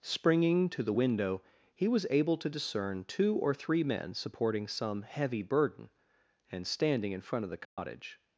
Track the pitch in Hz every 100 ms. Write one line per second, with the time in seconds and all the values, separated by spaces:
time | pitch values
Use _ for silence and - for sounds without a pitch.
0 | - - 170 165 165 175 180 - 110 107
1 | 127 107 98 95 _ _ _ _ 202 240
2 | - 139 151 165 156 147 - 104 98 95
3 | 92 - 202 214 - - - 160 147 101
4 | 82 92 - - 113 107 104 - 113 101
5 | 101 139 139 117 90 135 147 - 110 _
6 | _ _ _ _ _ 92 90 - 156 131
7 | 101 95 - 123 98 82 - - 76 60
8 | - - _